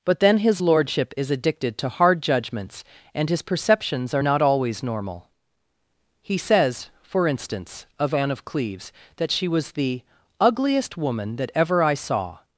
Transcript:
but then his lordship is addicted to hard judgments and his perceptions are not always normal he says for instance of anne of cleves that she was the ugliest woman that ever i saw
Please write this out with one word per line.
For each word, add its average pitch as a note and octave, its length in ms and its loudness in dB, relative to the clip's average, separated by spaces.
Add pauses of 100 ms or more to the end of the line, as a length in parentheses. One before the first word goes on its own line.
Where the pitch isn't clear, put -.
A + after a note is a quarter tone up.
but F3+ 200 2
then G#3 180 6
his G3+ 240 2
lordship D#3 560 2
is C#3 140 -4
addicted C3 480 -2
to C3+ 100 -4
hard F3 340 4
judgments A#2 640 -4 (300)
and D3+ 160 -2
his E3+ 120 0
perceptions D#3+ 720 0
are C#3 100 0
not C#3+ 200 2
always C3+ 420 2
normal G2+ 440 -6 (920)
he F#3+ 160 -4
says D#3+ 520 2 (120)
for F3+ 260 0
instance - 580 -6 (140)
of D3 140 -2
anne C#3+ 180 0
of - 140 -8
cleves G#2+ 460 -6 (260)
that E3 140 -2
she - 160 -2
was E3 240 -2
the C3 300 -2 (380)
ugliest C4 580 2
woman A#2 380 -2
that B2+ 180 -6
ever E3 300 2
i D3+ 100 2
saw G2 460 -4 (180)